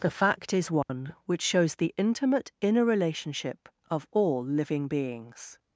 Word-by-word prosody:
The 180 - +2
fact 195 +5 +1
is 185 -4 +1
one 140 -1 -2
which 175 -1 -1
shows 170 -5 +3
the 165 0 -1
intimate 240 +6 +1
inner 215 +4 +4
relationship 160 - -1 0.2
of 155 -3 -3
all 170 - +2
living 145 +1 -1
beings. 120 -5 -6
160 Hz, 145 wpm, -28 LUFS, 140-200 Hz, 0.2 s, inner